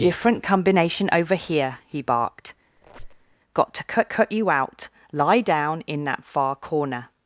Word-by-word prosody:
"Different 225 +6 +3
combination 190 -1 +3
over 170 +3 +3
here!" 150 -7 -2
he 145 - -8
barked. 120 -3 -2 1.0
"Got - - +1
to - - -3
cut - - 0
cut 220 -2 0
you 215 -2 0
out 135 -2 0 0.2
lie 150 +10 +4
down 160 -7 0
in 145 0 -4
that 135 - -4
far 135 -1 -1
corner!" 135 -4 -4
155 Hz, 150 wpm, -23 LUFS, 140-190 Hz, 1.0 s, lie